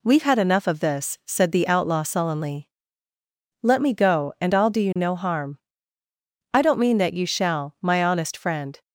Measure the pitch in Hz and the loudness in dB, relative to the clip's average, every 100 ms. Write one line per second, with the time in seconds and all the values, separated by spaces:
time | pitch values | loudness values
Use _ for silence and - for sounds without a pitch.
0 | 226 294 277 240 185 185 190 156 160 139 | 4 4 4 2 4 2 0 -2 -2 -2
1 | - - - - 180 180 170 180 165 160 | -6 -12 -10 -2 0 2 2 0 0 -2
2 | 156 180 165 151 147 143 - _ _ _ | -2 -4 -2 -4 -6 -8 -12 _ _ _
3 | _ _ _ _ _ _ 226 262 285 214 | _ _ _ _ _ _ 0 2 0 2
4 | 196 165 143 - 180 190 220 214 196 185 | 2 2 -2 -4 0 2 2 0 -2 0
5 | 175 180 180 165 143 143 _ _ _ _ | -2 -2 -4 -4 -6 -12 _ _ _ _
6 | _ _ _ _ _ 262 - - 240 220 | _ _ _ _ _ 2 2 2 2 2
7 | 180 175 180 - 185 156 143 _ 180 175 | 0 -2 -4 -2 -2 -2 -6 _ -2 0
8 | 175 175 160 - 180 156 139 139 _ | 2 0 -4 -6 -6 -6 -8 -12 _